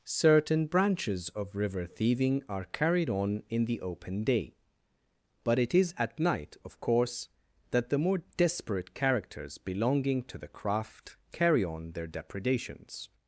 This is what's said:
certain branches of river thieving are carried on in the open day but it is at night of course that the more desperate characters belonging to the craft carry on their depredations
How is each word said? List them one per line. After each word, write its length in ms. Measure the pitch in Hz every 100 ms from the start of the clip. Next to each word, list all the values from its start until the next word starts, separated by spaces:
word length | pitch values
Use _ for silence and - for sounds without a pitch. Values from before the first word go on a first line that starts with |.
certain 600 | - - 160 156 151 160
branches 640 | 156 180 202 190 - 95 85
of 260 | 107 98
river 300 | 101 104 95
thieving 580 | 87 - 110 123 131 135 -
are 160 | 98
carried 440 | 92 - 165 175 151
on 340 | 98 101 104 -
in 160 | 117
the 140 | 117 117
open 420 | 92 87 - 98
day 320 | 110 120 80 _ _ _ _ _ _ _ _ _
but 160 | 117 120
it 160 | 120
is 180 | 131 170 -
at 220 | 117 -
night 380 | 170 107 76 -
of 140 | - -
course 500 | - 117 120 - - _ _ _ _
that 180 | 123 120
the 80 | 143
more 220 | 170 190 - -
desperate 560 | 175 - - 98 -
characters 640 | - 165 117 - - 73 -
belonging 680 | - 95 117 139 135 131
to 140 | 123 -
the 100 | 85
craft 680 | - 104 107 110 - - - _
carry 320 | - 170 147
on 280 | 87 80 82
their 160 | 82 82
depredations 1000 | 80 - 98 107 127 - - - - - _